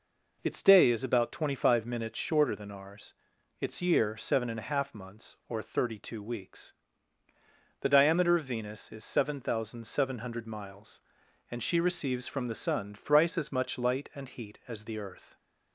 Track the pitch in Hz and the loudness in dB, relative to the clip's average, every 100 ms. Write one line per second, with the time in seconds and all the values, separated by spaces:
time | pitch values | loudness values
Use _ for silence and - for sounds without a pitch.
0 | _ _ _ _ 156 - - 196 131 117 | _ _ _ _ -4 2 8 10 8 4
1 | 120 120 120 - 147 139 139 120 110 120 | 2 2 2 -2 -4 2 4 4 2 -4
2 | 113 - - 156 139 104 101 101 98 101 | -4 -4 0 2 2 0 -6 -10 -12 -14
3 | - _ _ _ _ _ 139 - 180 151 | -16 _ _ _ _ _ -6 -2 2 4
4 | 107 110 - 139 120 113 - 143 139 107 | 2 -2 0 0 0 -6 -2 -2 -2 -8
5 | 95 107 - - _ 113 104 - 123 107 | -14 -12 -14 -14 _ -6 -2 0 0 -2
6 | - 110 104 113 - - - _ _ _ | -8 -8 -6 -6 -8 -14 -14 _ _ _
7 | _ _ _ _ _ _ _ _ 135 143 | _ _ _ _ _ _ _ _ 4 6
8 | 147 170 175 170 135 117 104 110 - 117 | 6 4 2 2 0 -6 -6 -10 -10 -10
9 | - 151 139 143 127 113 113 120 113 - | -2 0 0 -4 -2 -2 -4 -8 -4 -2
10 | 131 123 117 113 113 107 98 98 107 - | -2 -2 -6 -8 -8 -8 -10 -14 -16 -18
11 | _ _ _ _ _ 120 - 170 175 - | _ _ _ _ _ -6 -2 0 0 -2
12 | 135 127 - 135 123 110 - 139 101 104 | -2 -2 -2 -4 -4 -2 -2 -2 -4 -12
13 | - 151 165 - 143 131 127 - 120 131 | 4 4 4 -2 -2 -2 -2 0 0 -2
14 | 139 143 135 - 104 - - 110 107 107 | -6 -12 -10 -10 -10 -12 -10 -8 -6 -6
15 | 101 92 - - _ _ _ | -6 -12 -20 -20 _ _ _